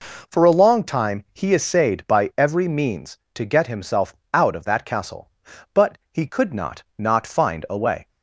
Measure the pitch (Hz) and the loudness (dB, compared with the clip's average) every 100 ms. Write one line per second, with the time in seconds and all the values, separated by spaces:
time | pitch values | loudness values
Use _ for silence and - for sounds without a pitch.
0 | - - - 180 170 170 208 240 170 131 | -18 -20 -4 4 4 6 6 4 0 -2
1 | 107 101 - - 190 175 - 180 139 92 | -2 -4 -10 -8 0 0 2 0 0 -2
2 | - 104 104 - 147 170 180 147 143 87 | 2 2 2 0 0 0 -2 -2 -2 -4
3 | 65 - _ - 107 147 165 110 92 107 | -12 -20 _ -10 0 0 0 -8 -4 -2
4 | 95 _ _ 160 139 85 104 107 - 107 | -2 _ _ 0 0 -2 -4 -4 -2 -8
5 | 95 - - _ _ - _ - 208 - | -8 -16 -20 _ _ -20 _ 2 2 -2
6 | _ - 151 - 240 113 76 - _ - | _ -6 -4 -2 -4 -4 -8 -10 _ -6
7 | 107 113 - - 135 82 - 101 117 87 | -2 -2 -2 -2 -2 -4 -8 -4 -4 -4
8 | - _ | -10 _